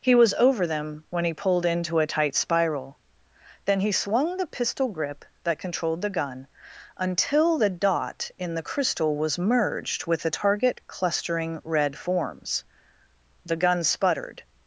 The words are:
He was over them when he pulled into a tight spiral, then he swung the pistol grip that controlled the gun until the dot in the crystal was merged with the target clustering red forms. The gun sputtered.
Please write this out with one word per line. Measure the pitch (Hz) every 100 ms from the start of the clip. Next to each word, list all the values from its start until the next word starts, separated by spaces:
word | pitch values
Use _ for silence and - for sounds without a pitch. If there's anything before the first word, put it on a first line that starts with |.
He | -
was | 247 226
over | 180 254 240
them | 170 156 151 151 -
when | 175
he | 170
pulled | 160 196 180
into | 170 170 165 165
a | 156
tight | - 151
spiral, | - - 165 165 147 131 - _ _ _ _ - -
then | - 196
he | 208
swung | - 202 226 320 370
the | 339
pistol | - 240 - 262
grip | 160 143 147 - _
that | 175 156
controlled | 185 - 165 165
the | 202
gun | 180 143 127 135 - - - - -
until | 185 180 - 294 330 320
the | 208
dot | 175 196 156 123 - - -
in | 180
the | 165
crystal | - - 262 - 156 147
was | 156 -
merged | 185 247 170 95 - - -
with | 165
the | 165
target | - 202 208 247 -
clustering | - - 180 - - 165 165 165
red | - 156 147 139
forms. | - 180 123 67 - - - _ _ _ _ _ _ _
The | -
gun | 165 180 180
sputtered. | 160 - 185 151 - - - _